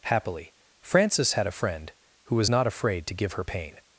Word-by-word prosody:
Happily - - -2 0.3
Frances 180 - +4
had 105 - 0
a - - -3
friend 80 -8 -5 0.3
who 120 - -1
was 110 0 +4
not 120 0 +3
afraid 90 -5 -2
to - - -4
give 100 +1 -3
her 95 - -5
pain. 90 -5 -8
105 Hz, 195 wpm, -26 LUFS, 90-120 Hz, 0.3 s, Frances